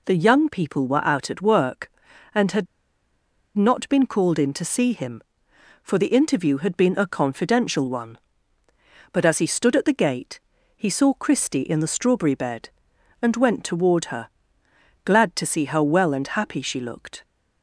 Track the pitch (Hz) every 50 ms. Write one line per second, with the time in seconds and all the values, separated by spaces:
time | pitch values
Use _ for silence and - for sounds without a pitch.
0 | _ - 190 170 156 220 254 285 320 294 - - 165 139 - 147 135 123 135 147
1 | - 160 147 131 - - - - 180 214 220 185 135 127 - _ - _ _ _
2 | _ _ - - - - _ 214 202 185 - 214 190 _ _ _ _ _ _ _
3 | _ _ _ _ _ _ _ _ _ _ _ 208 202 226 254 - - - 277 277
4 | 262 - - 214 185 180 165 156 147 139 139 - 170 - - - 247 247 220 -
5 | 131 123 117 110 _ _ _ _ _ _ _ _ _ - _ _ _ - 196 185
6 | 202 - - 254 311 302 277 196 175 151 139 135 151 202 175 - 185 180 185 190
7 | 202 - - - 151 135 135 - 185 160 233 247 226 170 - 160 135 127 127 123
8 | 117 113 113 - _ _ _ _ _ _ _ _ _ _ _ _ _ _ _ -
9 | - _ - 185 165 170 156 - 165 151 - - - 240 247 285 - 320 262 -
10 | 202 147 127 123 - _ - - _ _ _ _ _ _ _ _ - 202 - -
11 | 277 277 254 _ - - 294 - - - - 139 - - 156 156 160 151 - -
12 | - 247 254 - 170 147 135 - 131 123 117 113 - - _ _ _ _ _ _
13 | _ _ _ _ - 233 226 233 262 247 196 - - - 185 165 185 185 175 170
14 | - - 135 117 113 - _ _ _ _ _ _ _ _ _ _ _ _ _ _
15 | _ - 185 220 226 180 _ - 170 - - 165 147 127 147 156 151 147 156 185
16 | 190 160 139 135 139 - - 220 208 - - 147 131 - - 135 123 120 123 -
17 | _ - - - _ _ _ _ _ _ _ _